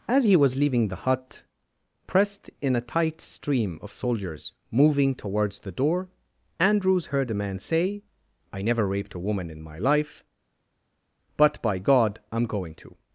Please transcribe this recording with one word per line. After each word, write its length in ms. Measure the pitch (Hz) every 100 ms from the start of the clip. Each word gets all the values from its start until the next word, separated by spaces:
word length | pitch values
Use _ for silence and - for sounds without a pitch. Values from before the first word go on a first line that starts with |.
| -
As 160 | 269
he 120 | 233
was 220 | 180 139 127
leaving 300 | 147 123 107
the 200 | 92 -
hut, 360 | 131 - - _ _ _ _ _ _ -
pressed 420 | 185 202 - - _
in 140 | 139
a 60 | 123
tight 400 | - 165 160 160
stream 580 | - - - 135 104 80
of 100 | -
soldiers 640 | - 123 117 92 76 - _ _
moving 460 | 113 151 143 135
towards 440 | 127 101 104 107 -
the 120 | 98
door, 380 | 90 147 180 185 _ _ _ _ -
Andrews 480 | 185 208 185 185 -
heard 220 | 139 123
a 60 |
man 240 | 104 101 95
say: 440 | - 160 185 208 _ _ _ _ _
"I 120 | 98
never 240 | 101 117 101
raped 260 | 98 95
a 60 | 90
woman 320 | 95 101 85
in 100 | 78
my 160 | 78 78
life, 460 | 113 147 151 - _ _ _ _ _ _ _ _ _ _ _ -
but 260 | 147 -
by 160 | 113 95
God, 400 | 101 135 110 101 _
I'm 140 | 113 117
going 280 | 104 85 80
to. 180 | - - _